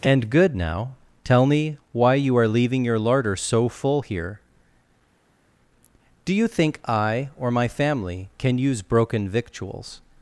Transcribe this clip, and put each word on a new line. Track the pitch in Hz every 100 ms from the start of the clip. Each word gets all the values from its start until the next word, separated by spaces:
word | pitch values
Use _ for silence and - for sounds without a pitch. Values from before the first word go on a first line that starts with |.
And | 135 135 110
good | 139 190 110
now, | 82 85 123 131 _ _ -
tell | 123 131
me | 147 156 147 _
why | 117 120
you | 139 135 123
are | 113
leaving | 113 123 131 120
your | 113
larder | 110 135 110 95
so | - 113 120
full | - 135 147
here? | - 92 85 104 _ _ _ _ _ _ _ _ _ _ _ _ _ _ _ _ _ _
Do | -
you | 196 226
think | - 156 -
I | - 110 107 113 139 -
or | 127
my | 120 120
family | - 147 143 92 90 95 -
can | 131 123
use | 139 120
broken | 92 117 113 113 98
victuals? | 110 - - 95 101 - - _ _